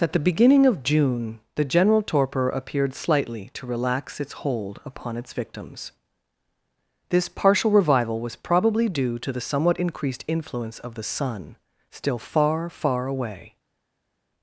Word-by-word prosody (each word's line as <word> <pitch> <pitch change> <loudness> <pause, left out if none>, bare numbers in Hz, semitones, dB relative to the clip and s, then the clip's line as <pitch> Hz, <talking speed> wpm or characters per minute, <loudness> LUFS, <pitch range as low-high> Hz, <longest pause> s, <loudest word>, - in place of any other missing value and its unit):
At 165 - 0
the 175 - +3
beginning 240 - +6
of 240 - +3
June 125 -5 0
the 150 - 0
general 190 +10 +4
torpor 135 -8 0
appeared 135 +1 -2
slightly 115 - -1
to 125 - -10
relax 125 +3 -3
its 145 -1 -6
hold 110 -8 -4
upon 125 -5 -9
its 120 +1 -8
victims. - - -9 1.2
This 180 0 +2
partial 200 +3 +3
revival 135 - +4
was 120 0 -6
probably 225 +6 +2
due 130 - -2
to 135 - -4
the 125 -1 -6
somewhat 155 +7 +1
increased 155 -7 -3
influence 120 -8 -4
of 120 -2 -11
the 110 - -8
sun, 110 - -4 0.4
still 135 -4 -3
far, 155 +6 0
far 125 -6 -2
away. 125 -9 -6
135 Hz, 145 wpm, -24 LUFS, 120-170 Hz, 1.2 s, beginning